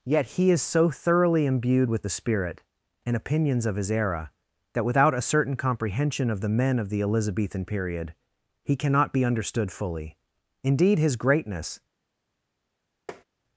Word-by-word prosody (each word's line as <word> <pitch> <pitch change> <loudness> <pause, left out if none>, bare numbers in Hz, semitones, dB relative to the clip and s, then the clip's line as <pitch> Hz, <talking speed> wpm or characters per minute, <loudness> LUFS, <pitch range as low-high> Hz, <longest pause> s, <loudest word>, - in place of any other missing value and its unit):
Yet 145 +2 +1
he 185 +11 +1
is 175 -5 +4
so 165 +4 +3
thoroughly 170 0 +3
imbued 130 -1 +2
with 115 -2 -2
the 100 - -6
spirit 95 -4 -2 0.4
and 120 -1 -1
opinions 135 -1 0
of 105 -3 -2
his 100 0 -3
era, 95 -8 -2 0.4
that - - -1
without 135 +4 +4
a 125 - -2
certain 140 +1 +1
comprehension 130 +2 -1
of 105 -4 -3
the 105 - -2
men 125 +3 +1
of 105 -3 -5
the 105 -1 -2
Elizabethan 105 -2 -2
period 85 -4 -5 0.5
he 140 - 0
cannot 145 +1 +2
be 130 -1 +2
understood 110 -3 -1
fully. 80 -5 -7 0.5
Indeed, 160 +9 +4
his 150 -5 +2
greatness 115 - -1
120 Hz, 150 wpm, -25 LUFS, 105-140 Hz, 0.5 s, is